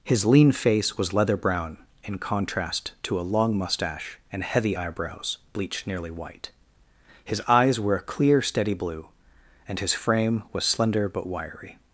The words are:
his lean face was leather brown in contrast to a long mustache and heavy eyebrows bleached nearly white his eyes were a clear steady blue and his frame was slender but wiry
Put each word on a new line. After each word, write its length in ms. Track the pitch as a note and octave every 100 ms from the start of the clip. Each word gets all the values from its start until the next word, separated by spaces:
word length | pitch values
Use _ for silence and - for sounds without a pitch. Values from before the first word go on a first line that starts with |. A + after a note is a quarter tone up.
his 220 | - A#2+
lean 260 | G2+ C#3+ D3
face 460 | - A#2+ G#2+ G2+ -
was 160 | F2+
leather 240 | G2 G#2+ G2+
brown 400 | G2 F2+ E2 D#2 - _
in 140 | - F#2+
contrast 760 | - G2+ G2 - E2+ - - -
to 160 | - F#2
a 100 | F2+
long 260 | G#2+ A2+
mustache 640 | G#2 F2+ - E2+ D2+ - - _
and 120 | G2
heavy 320 | F2+ - A2
eyebrows 680 | F2+ F2 E2 E2 E2 - - _
bleached 340 | G#2 F#2+ - -
nearly 240 | F#2 E2+
white 420 | E2 D#2 - - _ _ _ _ _ _ - -
his 160 | G#2 -
eyes 320 | A#2+ B2+ A#2
were 160 | G2+ F#2+
a 140 | -
clear 300 | - C#3+ C#3+
steady 320 | - - G#2
blue 360 | F#2 F2 D#2+ D#2 _ _ _ _ _ -
and 120 | F#2+
his 140 | G2
frame 500 | - - A2+ A2+ A2+ -
was 100 | F#2
slender 460 | - - A2+ G#2+ G2+
but 180 | F#2+ F#2
wiry 520 | F2 D#2 - - - _